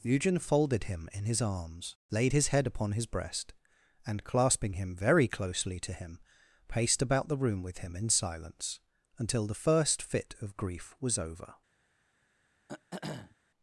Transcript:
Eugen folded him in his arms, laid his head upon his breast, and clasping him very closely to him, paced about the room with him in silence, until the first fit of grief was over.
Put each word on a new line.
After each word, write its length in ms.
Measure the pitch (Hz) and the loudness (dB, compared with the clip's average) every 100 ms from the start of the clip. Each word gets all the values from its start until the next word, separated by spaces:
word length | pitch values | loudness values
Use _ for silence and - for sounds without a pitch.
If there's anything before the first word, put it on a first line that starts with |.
Eugen 360 | 117 139 190 180 | 2 2 4 2
folded 460 | - 147 151 117 | 4 4 4 2
him 240 | - 87 80 | 0 -6 -8
in 120 | 101 | -4
his 160 | 104 113 | 0 2
arms, 540 | 110 92 82 82 - - _ | 0 0 -6 -10 -12 -14 _
laid 240 | 107 127 | 2 4
his 160 | 143 143 | 4 4
head 180 | 143 131 | 2 2
upon 280 | - 104 | -2 -2
his 120 | 104 113 | -2 -2
breast, 460 | 92 85 - - - _ _ _ _ - | -4 -4 -8 -10 -18 _ _ _ _ -6
and 180 | 104 | -6
clasping 500 | - 123 131 - 110 | 0 2 4 2 -2
him 220 | 92 95 90 | -4 -6 0
very 320 | 107 170 120 | 4 6 4
closely 540 | - 95 90 95 90 | 0 -4 -4 -4 -6
to 120 | - | -8
him, 280 | 90 85 82 - _ _ _ - | -10 -12 -14 -18 _ _ _ -6
paced 340 | 113 117 - | -2 2 2
about 260 | 123 135 - | 2 2 0
the 100 | 143 | 0
room 260 | 131 98 | 0 0
with 140 | 90 - | -4 -8
him 180 | 87 85 | -10 -6
in 120 | 110 | 0
silence, 720 | - 90 82 80 - - - _ _ _ - | 2 0 -6 -12 -10 -10 -10 _ _ _ -6
until 300 | 113 120 107 | 0 0 0
the 80 | 107 | 0
first 460 | - 160 147 - | 4 4 4 0
fit 340 | - - - - | 0 -4 -4 -12
of 160 | 101 - | -10 -6
grief 400 | 95 87 - - | -6 -6 -12 -6
was 160 | 131 101 | -2 -2
over. 400 | 80 82 - - _ _ _ _ _ _ _ _ _ _ _ - _ - - 135 - _ _ _ | -4 -8 -14 -18 _ _ _ _ _ _ _ _ _ _ _ -16 _ -10 -8 -8 -12 _ _ _